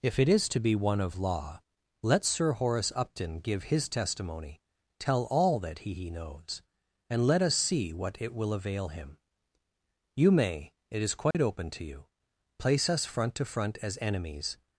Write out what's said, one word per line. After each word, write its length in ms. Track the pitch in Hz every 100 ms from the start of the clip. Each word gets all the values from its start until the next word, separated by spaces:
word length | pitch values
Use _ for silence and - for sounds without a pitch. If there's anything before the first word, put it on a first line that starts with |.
"If 160 | 127 -
it 100 | 135
is 220 | 208 -
to 100 | 123
be 160 | 113
one 240 | 107 101 101
of 200 | 92 90
law, 420 | 95 85 73 78 _ _ _ _
let 240 | 110 170
Sir 280 | - - 160
Horace 380 | 139 123 117 107
Upton 440 | - 123 - 87 80
give 260 | 110 101
his 220 | - 156 -
testimony, 720 | 120 98 - 92 80 76 78 _ _ _ _
tell 280 | - 127
all 340 | 120 143 185 123
that 200 | 92 90
he 160 | 104
he 160 | 87 87
knows, 520 | 82 82 76 - - _ _ _ _ _
and 180 | 117 123
let 140 | 175
us 140 | 180 -
see 360 | - 170 87
what 300 | 85 95 -
it 120 | 110
will 200 | 113 107
avail 340 | 104 101 98 92
him. 280 | 76 73 73 _ _ _ _ _ _ _ _ _ -
You 160 | 180
may 420 | 180 104 78 80 _ _
it 120 | 110
is 140 | 107 -
quite 260 | 156 165
open 280 | 127 95 85
to 120 | -
you 220 | 80 69 - _ _ _ _ -
place 320 | 131 143 -
us 160 | 170 -
front 300 | - 113 -
to 100 | 135
front 320 | - 104 -
as 160 | 107 98
enemies. 580 | 107 95 85 73 - - _